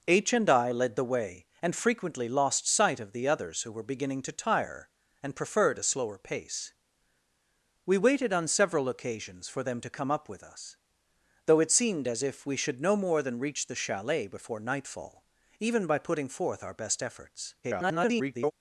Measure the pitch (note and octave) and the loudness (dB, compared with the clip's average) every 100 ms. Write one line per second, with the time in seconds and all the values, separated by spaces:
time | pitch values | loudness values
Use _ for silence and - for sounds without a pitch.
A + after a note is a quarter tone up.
0 | - F#3 G#3 A#3+ F#3+ B2+ B2 A#2+ B2+ A2 | 4 4 4 2 6 6 6 2 0 0
1 | B2 B2+ G2+ F2 _ _ F3 E3 A#3 A#3+ | 0 0 -2 -8 _ _ -4 2 0 0
2 | F3 B2+ A#2 C3+ C#3+ - - - G3+ B2+ | -4 -4 -2 2 2 2 0 2 2 0
3 | G2+ A#2+ B2+ D3+ F2+ - A#2 G#2+ G#2 C3+ | -8 -4 0 0 -2 -8 -8 -10 -8 -4
4 | C3+ C3+ C3+ D3+ A3+ F#3+ F#2+ C2 - _ | -4 -4 -8 -6 0 0 0 -8 -16 _
5 | _ _ C#3 - D3 G#3+ F3 A2+ G#2 C#3 | _ _ -10 -6 -2 4 2 2 -2 -2
6 | A2+ G2 - C3+ - - - _ _ _ | -4 -6 -8 -8 -6 -10 -12 _ _ _
7 | _ _ _ _ _ _ _ _ - F#3+ | _ _ _ _ _ _ _ _ 2 6
8 | A3 C#4 A#3+ F3+ D#3+ - G3 D#3+ B2+ A#2+ | 6 4 0 0 0 2 4 4 0 -2
9 | B2+ A2 - F2+ F2 C#3 B2+ A#2+ A#2+ - | -6 -6 -10 -14 -10 -6 -4 -6 -8 -6
10 | C3+ D3+ - F#2 - - - - _ _ | -2 -2 -4 -16 -16 -18 -18 -20 _ _
11 | _ _ _ _ - D#3 D#3+ - A#3+ E3+ | _ _ _ _ 6 6 8 4 4 0
12 | B2 A2+ C3+ - C#3 C3 - B2+ E3 G#3 | -2 -2 -2 -4 -4 -2 -2 0 2 2
13 | F#3 D#3 C3 A#2+ C#3+ C#3+ - B2+ - G2+ | 2 0 0 -4 -4 -4 -6 -6 -4 -4
14 | A2 D#3+ G2+ G#2 - A2 A2 C#3 - - | -2 -2 -4 -10 -8 -6 -4 -4 -6 -12
15 | C#2+ - _ _ _ _ A3 A#3 E3+ C#3+ | -12 -16 _ _ _ _ 0 0 2 0
16 | - D#3+ C3+ - E3+ G2+ F#2+ F#2 G#2+ - | 2 -2 -2 -4 -4 -4 -10 -10 -6 -4
17 | B2+ - - - - - B2+ G2 C3+ D#3+ | -4 -8 -20 -14 -16 -10 -4 0 0 0
18 | A3 A#3 C#3 B2 A3 _ | 0 0 -2 -2 -4 _